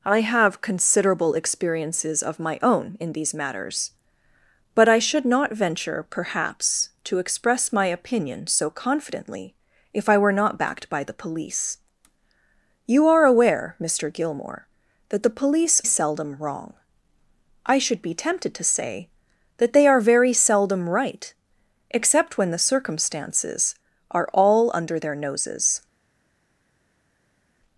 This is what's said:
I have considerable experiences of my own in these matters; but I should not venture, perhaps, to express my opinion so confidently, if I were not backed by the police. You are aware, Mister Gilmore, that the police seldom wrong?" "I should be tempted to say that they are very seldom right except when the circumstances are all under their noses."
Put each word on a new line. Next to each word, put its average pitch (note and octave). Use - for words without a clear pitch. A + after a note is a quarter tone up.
I G#3
have A3
considerable F3+
experiences D#3+
of D#3+
my D#3+
own G3+
in E3
these D#3
matters; C3
but A3+
I A3+
should C4+
not B3+
venture, F3+
perhaps, -
to F#3
express -
my G3
opinion E3+
so D#3
confidently, -
if G#3
I G#3
were G3+
not G3+
backed -
by D3
the -
police. D#3+
You C#4+
are D#4+
aware, A#3
Mister D#3+
Gilmore, -
that G#3
the A3
police D#4
seldom D3+
wrong?" C#3+
"I C4
should B3+
be E3
tempted -
to -
say B2
that A#3
they C#4+
are C4+
very A#3+
seldom G3
right G3+
except D4
when F#3
the E3+
circumstances -
are F3
all G#3+
under E3
their D3+
noses." -